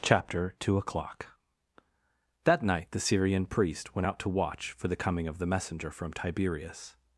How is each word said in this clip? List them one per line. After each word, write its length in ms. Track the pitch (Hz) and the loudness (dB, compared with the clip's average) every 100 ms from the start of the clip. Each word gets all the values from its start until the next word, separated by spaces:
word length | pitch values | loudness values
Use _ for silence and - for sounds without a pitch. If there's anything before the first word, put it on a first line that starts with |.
CHAPTER 520 | - 101 - 87 92 - | 6 4 4 -2 -2 0
two 200 | - 98 | 2 2
o'clock 480 | - - 76 - - _ _ _ _ - _ _ _ _ _ _ | 2 -4 -6 -12 -16 _ _ _ _ -20 _ _ _ _ _ _
that 180 | - 170 | 2 4
night 240 | 107 87 - | 4 0 0
the 100 | 113 | -4
Syrian 460 | - 101 95 95 | 2 4 4 2
priest 500 | 92 - 90 - - | 0 2 2 0 -6
went 120 | - | -2
out 120 | 92 - | -2 -2
to 100 | 104 | -2
watch 420 | 95 82 - - | 0 -2 -4 -12
for 160 | - 92 | -6 -4
the 80 | |
coming 320 | 87 - 87 82 | -2 0 -2 -4
of 120 | 80 | -4
the 60 | |
messenger 460 | 87 92 - 82 82 | 0 0 -2 -8 -8
from 220 | - 85 | -8 -8
Tiberias. 840 | - 90 85 95 78 80 - - _ _ | -4 -4 -2 -2 -2 -8 -14 -18 _ _